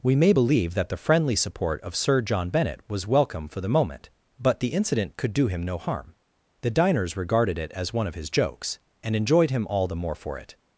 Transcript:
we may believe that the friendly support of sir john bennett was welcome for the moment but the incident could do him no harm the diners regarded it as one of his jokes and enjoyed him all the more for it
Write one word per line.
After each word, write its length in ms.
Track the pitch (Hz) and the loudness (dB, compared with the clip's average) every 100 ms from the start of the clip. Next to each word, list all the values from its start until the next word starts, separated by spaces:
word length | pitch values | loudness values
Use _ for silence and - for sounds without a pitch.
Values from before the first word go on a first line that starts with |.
we 120 | 127 | 2
may 180 | 135 175 | 4 6
believe 440 | 170 120 143 85 | 6 4 2 2
that 120 | 92 90 | -2 -2
the 100 | 90 | -4
friendly 380 | - 165 151 | 2 2 4
support 460 | 104 - - 87 78 | 0 -2 -4 -4 -2
of 140 | - | -6
sir 260 | - - 135 | -4 2 2
john 300 | 110 101 90 | 2 -2 0
bennett 280 | 147 113 67 - | 0 -2 -4 -8
was 180 | 101 | -6
welcome 440 | 95 135 139 82 78 | 0 2 2 -4 -8
for 100 | - | -6
the 80 | 95 | 0
moment 440 | 147 104 67 - _ _ _ | 0 0 -6 -18 _ _ _
but 220 | 127 120 | 0 0
the 80 | 123 | -2
incident 480 | 160 214 117 92 - | -2 0 0 -2 -4
could 160 | 117 | -2
do 160 | 104 123 | 0 0
him 160 | 87 | 0
no 120 | 87 87 | -4 -4
harm 380 | - 95 - _ _ _ _ _ | -4 -6 -8 _ _ _ _ _
the 100 | 120 | -2
diners 460 | 110 185 143 90 - | 2 4 2 0 -4
regarded 420 | 87 113 110 82 | 0 2 2 -2
it 140 | 78 | -6
as 200 | 92 90 | -6 -4
one 140 | 117 101 | -2 -4
of 80 | |
his 140 | 82 78 | -6 -4
jokes 500 | - 92 62 - - _ _ | 0 -2 -4 -10 -12 _ _
and 100 | 113 | -4
enjoyed 380 | 110 107 165 160 | -2 2 4 4
him 160 | 131 104 | 0 -2
all 220 | 101 92 | 0 0
the 80 | 85 | -2
more 180 | 85 | -4
for 240 | 76 78 67 | -6 -8 -10
it 160 | 67 - _ | -14 -20 _